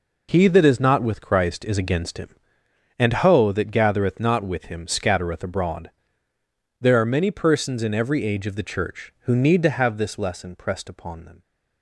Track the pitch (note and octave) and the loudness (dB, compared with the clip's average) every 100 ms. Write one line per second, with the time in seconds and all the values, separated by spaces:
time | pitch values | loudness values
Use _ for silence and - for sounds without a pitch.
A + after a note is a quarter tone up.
0 | _ _ - E3 F#3+ F#3 D3+ B2 C3 C3+ | _ _ 0 4 6 6 6 4 2 2
1 | A2+ G2+ - F#2+ F2 - A2 G2+ F#2 F2 | 0 -4 0 0 0 -4 -4 -4 0 -2
2 | F2 - - _ _ _ _ _ _ - | -2 -10 -14 _ _ _ _ _ _ 0
3 | A#2+ A2 F3+ E3 G#2+ G2 G#2+ A2+ A2 G2+ | 0 4 4 6 4 0 0 2 2 2
4 | G2 - A#2 A#2 G2 F2 - E2+ E2+ - | -2 -2 -2 -2 -4 -8 -8 -12 -8 -4
5 | A2+ F#2+ F2 E2+ F2+ F#2+ F2 D#2+ E2 _ | 0 0 -2 -6 -6 -4 -4 -6 -14 _
6 | _ _ _ _ _ _ _ _ B2 A#2+ | _ _ _ _ _ _ _ _ 2 2
7 | A2+ C3+ G3 - D#3+ D3+ - B2 A2 G#2 | 2 0 -2 0 0 0 -2 -4 -2 -2
8 | A#2 D3 G#2+ G#2 G2+ G2 G2+ - F2 - | -2 -2 -2 -4 -4 -6 -6 -6 -6 -8
9 | - _ - B2 C#3 F3+ D#3 A#2+ B2+ G#2+ | -20 _ -2 2 4 4 2 0 -2 -2
10 | G#2 - G2 - F#2 F2 - F#2+ - F2+ | -6 -4 -6 -6 -16 -10 -8 -8 -10 -16
11 | F2 E2 D#2+ E2+ _ _ _ _ | -14 -14 -18 -20 _ _ _ _